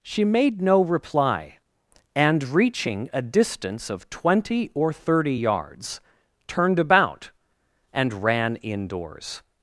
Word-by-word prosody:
She 215 - -2
made 225 -1 +2
no 190 0 +6
reply, 140 - -1 0.6
and, 150 +2 +4
reaching 135 - 0
a 135 - -2
distance 115 - -1
of 95 -2 -10
twenty 215 +6 0
or 155 +2 0
thirty 160 -3 0
yards, 115 -4 -4 0.5
turned 175 +1 +1
about, 185 +4 +3 0.6
and 125 -7 -2
ran 115 +1 +1
indoors. 100 -6 -9
150 Hz, 110 wpm, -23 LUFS, 115-185 Hz, 0.6 s, no